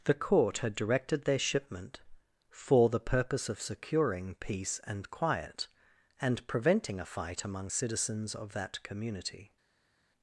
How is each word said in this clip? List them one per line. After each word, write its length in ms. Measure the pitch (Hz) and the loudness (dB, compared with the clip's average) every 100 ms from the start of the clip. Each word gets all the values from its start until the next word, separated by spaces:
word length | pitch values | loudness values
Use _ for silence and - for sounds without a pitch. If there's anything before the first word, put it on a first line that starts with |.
The 80 | - | 2
court 440 | 143 - 185 107 - | 0 4 6 6 2
had 140 | 117 | -4
directed 500 | 101 107 127 - 147 | -2 2 2 2 0
their 120 | 143 135 | 2 2
shipment 600 | - 143 - 90 95 - - - _ _ _ | 2 0 -2 -10 -10 -14 -16 -20 _ _ _
"for 400 | - - 131 117 | -18 6 8 8
the 100 | 113 | 4
purpose 500 | - 127 123 135 - | 2 0 2 -2 -2
of 120 | 107 | -6
securing 720 | - - - 156 139 90 92 | -6 -8 0 2 2 0 -4
peace 440 | 90 - 98 95 - | -8 -4 -4 -4 -6
and 240 | - 101 95 | -6 -6 -6
quiet 560 | - 165 110 76 - - _ _ _ _ _ | -2 0 0 -4 -10 -12 _ _ _ _ _
and 260 | 135 120 - | 0 0 -2
preventing 520 | 123 120 214 - 95 | 2 4 4 0 -6
a 60 | |
fight 380 | 87 - 85 92 | -6 -6 -6 -6
among 280 | 104 95 95 | -6 -6 -4
citizens 640 | - 120 110 - 107 107 | -4 -2 -2 -2 -2 -4
of 200 | 107 107 | -6 -8
that 280 | 104 92 - | -6 -6 -8
community." 680 | - 101 113 98 - 92 98 _ _ _ _ _ _ _ | -8 -6 -6 -6 -8 -12 -20 _ _ _ _ _ _ _